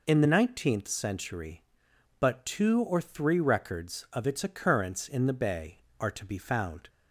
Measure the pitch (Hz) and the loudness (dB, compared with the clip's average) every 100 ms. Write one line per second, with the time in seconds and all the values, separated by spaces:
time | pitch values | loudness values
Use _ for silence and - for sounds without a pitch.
0 | - 151 147 170 247 - 147 104 - - | 4 6 6 6 2 0 0 0 -4 -6
1 | 107 95 - 90 80 87 _ _ _ _ | -4 -6 -8 -10 -10 -14 _ _ _ _
2 | _ _ 131 127 - - 214 233 208 175 | _ _ 0 0 -10 0 2 2 2 -2
3 | - - 151 175 143 110 - 87 85 - | -2 -2 2 4 4 2 0 -8 -8 -14
4 | - 127 117 139 190 - 190 131 92 92 | -8 -4 -2 -2 -6 -2 0 2 0 -6
5 | - 131 131 127 110 85 80 - _ _ | -6 -2 0 0 -2 -4 -8 -18 _ _
6 | 107 - 98 95 - 120 92 80 - _ | -6 -6 -10 -10 -4 -2 -2 -8 -18 _
7 | _ | _